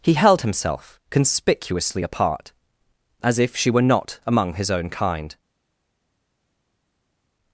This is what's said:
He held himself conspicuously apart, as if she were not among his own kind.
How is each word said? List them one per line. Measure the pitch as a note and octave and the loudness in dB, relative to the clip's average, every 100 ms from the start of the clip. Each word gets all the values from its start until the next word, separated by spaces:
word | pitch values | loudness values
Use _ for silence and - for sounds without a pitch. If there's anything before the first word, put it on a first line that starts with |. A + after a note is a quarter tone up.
He | - | 2
held | D3+ G#3 F#3 | 4 4 4
himself | A2+ - E2+ C#2+ - _ _ | 0 -2 -4 -6 -12 _ _
conspicuously | C#3 C#3 - - - - F2+ - F#2+ | 0 2 0 -2 -2 -2 -4 -4 -4
apart, | E2+ - F#2 D2+ - _ _ _ _ _ _ _ | -6 -2 -2 -2 -12 _ _ _ _ _ _ _
as | A#2+ A#2+ | -2 0
if | B2 - | 0 0
she | B2+ | 0
were | A#2 | 2
not | B2+ A#2 - - - | 4 2 -2 -12 -2
among | A#2 F2+ | 0 0
his | E2+ G2 | -4 -2
own | F2+ E2+ | -2 -4
kind. | - G2 D#2+ D#2 - _ _ _ _ _ _ _ _ _ _ _ _ _ _ _ _ _ _ _ _ _ | -4 -4 -4 -8 -16 _ _ _ _ _ _ _ _ _ _ _ _ _ _ _ _ _ _ _ _ _